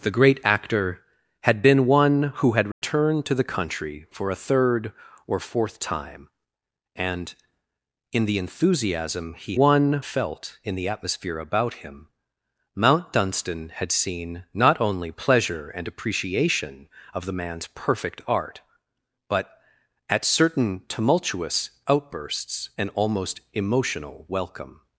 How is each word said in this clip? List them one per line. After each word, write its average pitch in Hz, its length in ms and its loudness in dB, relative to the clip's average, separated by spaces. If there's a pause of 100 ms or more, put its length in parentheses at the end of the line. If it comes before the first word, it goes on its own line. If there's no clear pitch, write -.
The 107 100 -2
great 131 320 6
actor 101 580 0 (400)
had 110 220 4
been 135 240 8
one 143 500 4
who 123 160 4
had 104 160 2
returned 151 580 0
to 139 80 0
the 127 100 2
country 78 640 -6
for 98 200 -4
a 92 60 0
third 123 580 0 (340)
or 95 120 0
fourth - 380 -4
time, 71 520 -8 (680)
and, 90 380 -4 (760)
in 113 140 2
the 104 140 0
enthusiasm 87 1000 -2
he 95 180 -6
one 143 480 4
felt - 600 -6
in 98 120 -4
the 92 120 -4
atmosphere 87 520 -6
about 107 360 -2
him, 71 340 -18 (680)
Mount 135 360 4
Dunstan 92 580 -2
had - 220 -6
seen 87 520 -4 (100)
not 127 260 4
only 92 300 0
pleasure 85 600 0
and 87 160 -8
appreciation 95 1000 -4 (240)
of 90 140 -6
the 92 80 -4
man's 85 320 -6
perfect - 600 -4
art, 98 340 -2 (680)
but 95 220 -2 (580)
at 107 160 0
certain 123 640 2
tumultuous 113 840 -2 (160)
outbursts - 880 -4
an 101 120 -2
almost 101 500 -2 (160)
emotional 98 720 -4
welcome. 87 540 -8 (160)